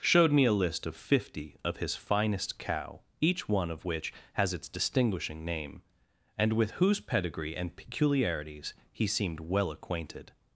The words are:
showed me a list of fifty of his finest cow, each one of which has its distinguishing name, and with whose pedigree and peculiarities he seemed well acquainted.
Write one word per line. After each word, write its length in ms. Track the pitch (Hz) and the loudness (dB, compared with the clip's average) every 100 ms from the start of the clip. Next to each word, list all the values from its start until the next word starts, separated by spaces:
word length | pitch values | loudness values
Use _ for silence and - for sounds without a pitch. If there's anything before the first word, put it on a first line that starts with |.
showed 300 | - 175 160 | 6 6 8
me 140 | 147 | 6
a 60 | 127 | 6
list 340 | 104 90 - 82 | 4 2 0 -6
of 80 | |
fifty 600 | - - 135 - - 76 - | -8 2 2 2 -10 -10 -6
of 140 | 87 - | -6 -2
his 180 | 80 | -4
finest 600 | - - 104 110 98 - - | -6 0 0 2 -2 -4 -8
cow, 440 | - 80 71 - _ _ | -4 -4 -6 -14 _ _
each 260 | 160 180 - | 0 0 0
one 220 | 101 85 | 0 0
of 160 | 82 | -4
which 260 | 87 80 - - - | -4 -4 -4 -12 -8
has 200 | - 98 | -2 0
its 140 | 87 - | -2 -8
distinguishing 800 | - - 135 123 92 - 80 | -6 -2 2 2 0 -6 -6
name, 380 | 80 82 73 80 _ _ _ _ _ - | -4 -4 -6 -12 _ _ _ _ _ 0
and 160 | 110 | 2
with 180 | 110 110 | 4 0
whose 280 | - 190 208 | 2 2 2
pedigree 560 | - 113 87 82 78 | 0 -2 -2 -4 -6
and 200 | 80 90 | -4 -6
peculiarities 1000 | - - - 151 139 98 78 76 76 - - _ | -6 -14 0 2 2 0 -2 -6 -10 -12 -14 _
he 140 | - | -4
seemed 340 | 107 - 95 80 | -2 0 -2 -4
well 300 | 82 95 90 | -2 0 0
acquainted. 640 | 76 - 87 78 - - _ _ | -4 -6 -6 -4 -12 -14 _ _